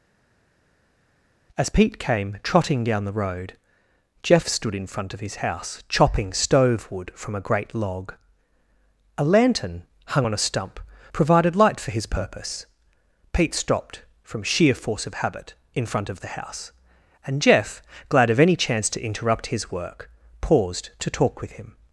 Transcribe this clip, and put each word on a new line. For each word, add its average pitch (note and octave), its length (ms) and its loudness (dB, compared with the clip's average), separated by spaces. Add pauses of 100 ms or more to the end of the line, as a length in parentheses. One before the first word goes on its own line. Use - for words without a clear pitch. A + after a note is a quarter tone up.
(1600)
As C#3 120 -2
Pete - 320 4
came G2+ 440 -2
trotting D3 420 2
down G#2 200 -2
the G2 80 -6
road, F#2 420 -6 (680)
Jeff E3 240 4
stood - 280 -4
in G2 120 -6
front G2 280 -8
of G2 60 -14
his G2+ 160 -10
house - 520 -6
chopping A#2 440 2
stove B2+ 580 2
wood F#2 240 -10
from - 200 -8
a G2+ 60 -4
great G#2 340 -4
log. F#2+ 380 -6 (1040)
A D3 80 0
lantern, F3+ 600 2 (240)
hung B2+ 180 2
on A2 100 0
a G#2 40 -4
stump, - 420 -6 (320)
provided E3+ 440 4
light G#3 240 4
for - 120 -8
his G#2 140 -4
purpose. - 600 -8 (680)
Pete E3 220 2
stopped - 480 -4 (200)
from - 180 -10
sheer C#3 320 4
force - 320 -6
of G2+ 100 -12
habit - 380 -8 (200)
in B2 120 -4
front G#2 240 -4
of F#2+ 120 -10
the - 80 -12
house, - 420 -12 (540)
and C#3 160 -2
Jeff, E3+ 400 4 (280)
glad B2 200 6
of A2+ 100 4
any F3+ 160 6
chance A2 340 -2
to - 160 -6
interrupt A2+ 420 -2
his - 240 -6
work, - 380 -8 (300)
paused G2 500 2 (100)
to - 100 -6
talk - 320 0
with G#2+ 100 -10
him. G#2+ 240 -16 (160)